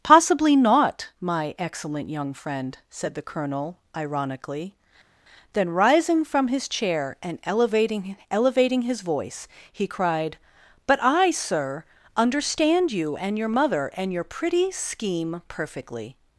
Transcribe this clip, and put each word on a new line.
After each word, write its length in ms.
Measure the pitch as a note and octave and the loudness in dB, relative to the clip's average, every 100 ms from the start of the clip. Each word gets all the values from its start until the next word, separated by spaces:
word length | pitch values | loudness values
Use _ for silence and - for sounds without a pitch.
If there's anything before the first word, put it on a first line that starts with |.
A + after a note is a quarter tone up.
"Possibly 520 | - D#4+ D#4+ D4+ D#4 | 8 6 8 2 4
not, 540 | C#4 A#3 C4 A#3 - - _ | 6 6 6 4 -2 -16 _
my 340 | F3+ E3+ D3+ - | -4 -2 -4 -6
excellent 500 | E3+ - D#3+ D3 G2+ | -8 -6 -8 -6 -6
young 240 | D3+ C#3 | -6 -6
friend," 420 | C3+ D#3 C#3 C3 - _ | -8 -8 -6 -6 -10 _
said 240 | - E3 | -8 -8
the 80 | D3 | -8
colonel, 560 | - E3 C#3+ C#3 D3+ F3+ _ | -10 -6 -4 -4 -6 -10 _
ironically; 800 | E3 D3+ D3 C#3 C3 - C#3+ F#3 _ _ _ _ _ _ - _ | -10 -6 -4 -4 -6 -8 -8 -8 _ _ _ _ _ _ -20 _
then, 160 | G#3 F3 | -2 0
rising 560 | E3+ G#3+ D#4 E4 E4 | 4 6 4 4 0
from 220 | D#4 C#4+ B3+ | 2 0 0
his 200 | C4+ - | -2 -4
chair 480 | - G3+ D#3+ C3+ - | -4 -2 0 -2 -6
and 160 | F3 E3 | -10 -8
elevating 760 | - G#3 A#3+ A3 A3 G#3+ F#3+ G3 _ | -2 0 2 2 0 -2 -8 -12 _
elevating 500 | G3+ B3+ B3+ B3+ B3 | 2 2 4 2 2
his 200 | A#3+ A#3+ | -2 -4
voice, 460 | F3 C#3+ A2 - - - - | -2 -4 -4 -12 -18 -20 -20
he 140 | - | -6
cried, 540 | G3 - F3 D#3+ D#3+ - _ _ _ _ - | -6 0 0 0 -4 -8 _ _ _ _ 0
"but 100 | C4+ | 2
I, 260 | B3 D#4+ F#4+ | 4 4 2
sir, 560 | D4+ - E3 C3+ C#3 - _ _ - | 0 -2 -2 -2 -8 -12 _ _ 0
understand 760 | A#3+ C#4+ - - D4+ F4 F4+ | 2 0 -2 0 2 4 2
you 240 | G3+ D3+ | 0 -4
and 220 | C#3+ G3 G#3+ | -4 -4 -4
your 120 | A3 | -2
mother 420 | A#3 D4 D#3+ C#3 | 0 2 0 -2
and 180 | - F#3+ | -4 -4
your 120 | F3 | -4
pretty 480 | E3+ - E4+ F4 F#4 | -6 -6 -2 0 0
scheme 720 | - - - G#3 E3+ E3 E3+ _ | -4 -10 -6 -4 -2 -4 -6 _
perfectly! 720 | - D#3 C#3+ - A#2 A2 - _ | -8 -8 -8 -10 -12 -12 -16 _